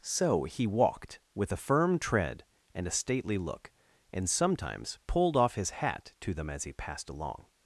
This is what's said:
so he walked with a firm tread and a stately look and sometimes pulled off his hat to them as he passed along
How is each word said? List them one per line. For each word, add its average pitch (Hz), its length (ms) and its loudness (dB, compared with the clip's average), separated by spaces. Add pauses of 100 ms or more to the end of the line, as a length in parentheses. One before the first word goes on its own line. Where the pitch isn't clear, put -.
so 123 440 2
he 120 200 -2
walked - 540 0 (160)
with 101 160 0
a - 60 -2
firm 170 420 2
tread 82 440 0 (300)
and 90 140 -4
a 87 40 -2
stately 117 460 0
look - 340 -6 (400)
and 92 180 -2
sometimes 80 800 0
pulled 175 300 4
off 120 180 6
his 98 140 -2
hat - 520 -4
to 95 120 -4
them 78 160 -4
as 71 140 -6
he 67 100 -8
passed - 360 -10
along 71 360 -8 (200)